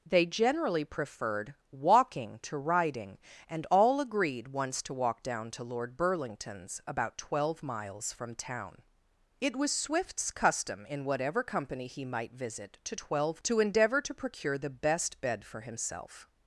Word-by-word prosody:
They 170 +1 +6
generally 220 - +2
preferred 135 -6 -4 0.2
walking 140 - +5
to 150 - -6
riding, 145 - +1 0.3
and 160 -2 -6
all 230 +10 +8
agreed 185 - 0
once 135 -1 -2
to 140 - -7
walk 120 -3 0
down 115 -3 -5
to 120 - -8
Lord 120 0 -6
Burlington's 125 - -3
about - - -2
twelve 155 +2 -1
miles 105 -6 -5
from 120 -1 -9
town. 115 -4 -8 0.6
It 275 +1 0
was 290 +1 +2
Swift's 325 +4 0
custom 105 +2 +2
in 140 -1 -6
whatever 140 - 0
company 140 - -4
he 135 +2 -9
might 115 -2 -5
visit 120 -5 -9
to 225 - -5
twelve, 155 0 -1
to 235 -2 +3
endeavor 220 +6 +6
to 290 - -5
procure 195 - -3
the 145 0 -6
best 150 +6 0
bed 115 -5 -2
for 110 - -12
himself. 115 0 -6
140 Hz, 155 wpm, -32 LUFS, 120-180 Hz, 0.6 s, all